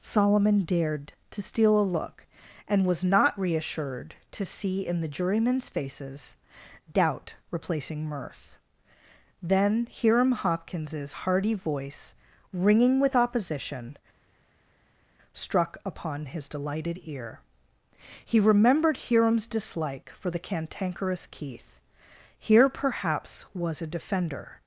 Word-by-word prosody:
Solomon 205 -1 +4
dared 155 -4 -1 0.2
to 205 - -6
steal 215 +1 +4
a 205 -2 +2
look, 170 -3 -5 0.4
and 200 -2 +3
was 180 -1 0
not 195 +2 +4
reassured 160 -7 -3 0.2
to 200 - -4
see 190 +1 -3
in 175 -1 -2
the 160 - -3
jurymen's 220 - 0
faces 135 0 -7 0.5
doubt - - 0 0.2
replacing 155 -2 -4
mirth. 150 -3 -10 0.8
Then 200 +6 +2
Hiram 240 +3 +3
Hopkins's 160 - -4
hearty 190 +4 0
voice, 145 -8 -6 0.4
ringing 220 +8 +5
with 275 -1 +2
opposition, 155 - -1 1.4
struck 170 -1 0
upon 155 -5 -6
his 140 +1 -8
delighted 155 +4 -5
ear. 125 - -9 0.9
He 225 - +4
remembered 240 +10 +5
Hiram's 230 -1 +3
dislike 165 - -4
for 180 - -5
the 170 0 -4
cantankerous 185 +1 -4
Keith. 120 - -12 0.6
Here 235 +5 +7
perhaps 205 - -3
was 170 -3 -4
a 165 - -4
defender. 170 -2 -4
180 Hz, 110 wpm, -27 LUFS, 155-210 Hz, 1.4 s, Here